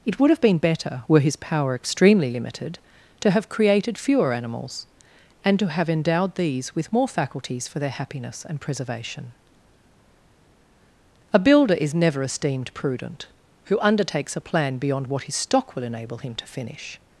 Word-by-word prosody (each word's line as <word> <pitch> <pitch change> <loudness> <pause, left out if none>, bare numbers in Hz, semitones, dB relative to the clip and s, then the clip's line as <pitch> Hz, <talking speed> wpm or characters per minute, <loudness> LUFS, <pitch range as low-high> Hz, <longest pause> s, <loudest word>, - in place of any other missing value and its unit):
It 215 0 -3
would 285 +3 +7
have 325 - +3
been 220 -8 +6
better, 160 -6 -1
were 155 - +7
his 150 -1 +1
power 145 -5 -2
extremely 185 - +5
limited, 125 +7 -8 0.4
to 215 - +4
have 220 +1 0
created 205 0 +2
fewer 265 - +2
animals, 120 -1 -8 0.6
and 195 0 +3
to 210 - +1
have 170 0 -2
endowed 165 +3 0
these 140 -8 -3
with 165 +3 -5
more 250 +4 +2
faculties 130 - -5
for 155 - -8
their 145 -1 -2
happiness 135 -1 -9
and 150 -4 -8
preservation. 125 -1 -8 2.0
A 210 - +8
builder 280 -2 +7
is 150 0 -2
never 165 -5 +2
esteemed 135 -1 -4
prudent, 130 -4 -6 0.4
who 200 - +1
undertakes 205 -8 +1
a - - -6
plan 140 -7 -1
beyond 135 -1 -2
what 135 -1 -4
his 150 - -6
stock 265 -1 0
will 130 - -6
enable 115 -1 -9
him 120 -1 -11
to - - -8
finish. - - -11
155 Hz, 165 wpm, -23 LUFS, 130-195 Hz, 2.0 s, A